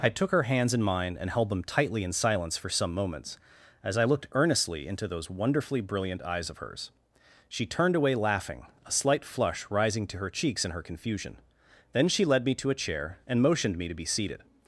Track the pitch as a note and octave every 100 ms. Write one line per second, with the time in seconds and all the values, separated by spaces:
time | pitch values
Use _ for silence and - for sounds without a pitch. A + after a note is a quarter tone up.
0 | A#2+ - F#3+ F3+ A#2+ C3 B2 A#2+ G#2 F#2
1 | F2+ F2 F#2 A#2 G#2+ F#2+ - - - A2
2 | F#2 F2+ A#2 G#2 E2 - F#2 - F#2 F2
3 | G2 D2+ - - _ - - _ G2+ G2+
4 | A#2 C#3+ - C3 E3 C#3 - D#2+ C#2+ G2
5 | G#2 E2+ D#2+ F#2 A2 D3 - C3 G2+ G2+
6 | F#2+ F2+ F2 F2 E2+ D#2+ G1+ - - _
7 | _ _ _ - _ - A#2 - F3 F3
8 | C#3 B2+ G#2+ G2+ - B1+ - _ - -
9 | C#3 D3 - - G2+ - - G#2 A2 G#2+
10 | G2+ F2+ F#2+ - D#3+ G2 F#2+ E2 - F2
11 | A#2 G2+ - - _ _ _ - _ A#2+
12 | E3+ - F3 C3 B2 B2+ C#3 C3+ - D#2
13 | D2 - - B2 C3+ E3+ A#2+ E2+ F2 E2
14 | D#2+ - G2 - _ _